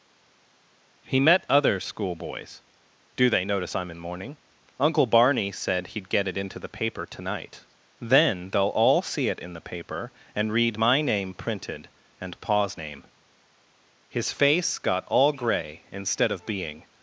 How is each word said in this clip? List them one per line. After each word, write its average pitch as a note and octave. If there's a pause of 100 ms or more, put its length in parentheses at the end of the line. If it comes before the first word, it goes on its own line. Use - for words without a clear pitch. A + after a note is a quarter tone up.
(1040)
He C3
met E3
other C3
schoolboys. E2 (520)
Do B2
they F#2+
notice G2
I'm F2+
in E2+
mourning? F2+ (420)
Uncle D3
Barney A2+
said F#2
he'd F#2+
get G2+
it F#2
into G2
the F#2
paper A2
tonight. - (360)
Then A#2
they'll G2+
all C3
see C3
it F#2+
in F2+
the E2+
paper F2 (240)
and G#2+
read A#2
my B2
name G2+
printed F#2 (300)
and F#2
pa's G#2
name. D2+ (1000)
His -
face D3+
got F#2
all C3+
grey G2+
instead G2+
of F#2
being E2 (200)